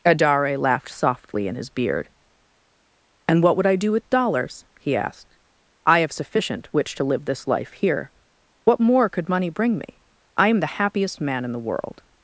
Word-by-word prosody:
Adare 145 -4 +4
laughed 130 -2 +1
softly 115 -5 -2
in 95 - -6
his 120 - -9
beard. 125 -2 -3 1.2
"And 165 +1 +4
what 175 0 +5
would 190 +1 +3
I 190 - +5
do 210 +3 0
with 225 +1 -1
dollars?" 255 -1 0
he - - -1
asked. - - -6 0.5
"I 170 - +8
have 160 -3 +1
sufficient 160 +11 -4
which - - 0
to - - -2
live - - -1
this - - -5
life - - -2
here. - - -1 0.5
What 230 +1 +5
more 240 0 +5
could 180 -2 -5
money 185 -1 0
bring 220 +6 0
me? - - -12 0.4
I 195 - +6
am 220 -3 +3
the 155 +4 -4
happiest 200 -3 -1
man 130 -4 -2
in 120 - -5
the 120 - -6
world!" 115 -1 -7
170 Hz, 185 wpm, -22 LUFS, 140-210 Hz, 1.2 s, I